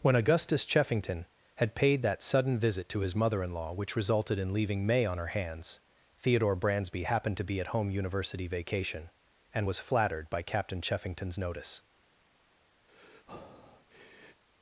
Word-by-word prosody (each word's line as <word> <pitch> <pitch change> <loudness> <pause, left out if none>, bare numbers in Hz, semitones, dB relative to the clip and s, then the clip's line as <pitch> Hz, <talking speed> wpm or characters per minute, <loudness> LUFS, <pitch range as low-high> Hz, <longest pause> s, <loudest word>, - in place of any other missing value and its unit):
When 130 -3 +6
Augustus 155 +4 +5
Cheffington 105 - +1 0.3
had 115 -2 0
paid 140 -3 +4
that 100 -3 0
sudden 130 -2 +5
visit 105 -5 +1
to 105 - -2
his 95 -1 -2
mother 110 -3 +1
in 90 - -5
law 85 0 -6
which 100 +4 -4
resulted 110 -1 +1
in 95 0 -3
leaving 105 -2 -1
May 120 +1 +4
on 90 -3 -3
her 85 +2 -5
hands, 85 -5 -4 0.4
Theodore 115 -6 +3
Bransby 95 -2 -1
happened 110 -4 0
to 105 - -3
be 95 0 -3
at 90 - -4
home 110 -3 -1
University 95 -1 -3
vacation, 90 -2 -4 0.4
and 105 -3 -1
was 95 -2 +2
flattered 80 0 0
by 85 - -3
Captain 95 -3 -3
Cheffington's 90 +1 -3
notice. 90 -3 -3
100 Hz, 150 wpm, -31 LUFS, 90-110 Hz, 0.4 s, When